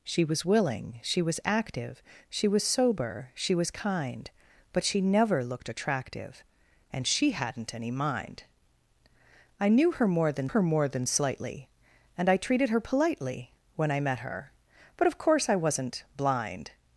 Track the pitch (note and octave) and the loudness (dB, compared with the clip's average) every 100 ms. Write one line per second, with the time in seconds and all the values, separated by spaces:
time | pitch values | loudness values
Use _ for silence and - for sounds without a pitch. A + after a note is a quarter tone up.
0 | - - D#3 D#3 E3+ G#3+ E3+ G#2+ - A#2+ | -2 0 0 0 2 2 2 -4 -8 -10
1 | - F#3 E3 D#3+ - G#3+ A3 - A#2+ B2 | -4 -2 -2 -2 -2 -2 -2 -8 -10 -12
2 | - - _ - G#3 G3+ - - B3+ G3 | -20 -20 _ -2 2 2 2 2 2 2
3 | A#2 F2+ B2+ - - F3 E3+ - G#3 F#3 | -4 -6 -12 -8 0 0 0 -4 -4 -2
4 | C3+ A#2+ - _ _ - _ F3+ - G3+ | -4 -8 -14 _ _ -20 _ -2 0 0
5 | F#3+ G3+ A3+ D#3 B2 B2 - A2+ - C3+ | 4 4 4 2 -2 -8 -8 -8 -4 -4
6 | - A2 G2 - _ _ _ _ _ C3+ | -4 -12 -12 -16 _ _ _ _ _ -6
7 | B2+ - D4 G3 A#2+ A#2 A2+ A#2 A#2 C3 | -2 2 0 0 -4 -4 -10 -8 -6 -2
8 | D3 A#2+ - - - _ _ _ _ _ | -2 -2 -8 -16 -20 _ _ _ _ _
9 | _ _ _ - _ _ G3+ A#3 E4+ D4+ | _ _ _ -20 _ _ 4 6 4 2
10 | A3 E3+ D#3 C#3+ C3 A3+ F3 D#3 C#3+ C3 | 2 4 2 0 0 2 2 2 0 0
11 | B2+ - C#3 - - - B2+ _ _ _ | -2 0 0 -2 -8 -10 -18 _ _ _
12 | _ - F3+ F#3+ - B3+ C4 A3+ - C4 | _ 0 2 2 2 2 2 0 0 2
13 | E4 - C3 B2 A#2+ _ _ - D#3 C#3+ | 2 0 -6 -8 -14 _ _ -2 0 0
14 | C#3+ B2 - - - _ _ _ - - | 0 -2 -6 -10 -12 _ _ _ -20 2
15 | F4 - - D#4 - G3 D#3+ C#3+ B2+ - | 2 2 4 4 4 2 2 0 -4 -8
16 | - - C#3 B2+ G#2+ F2+ - _ _ | -14 0 0 2 -2 -8 -14 _ _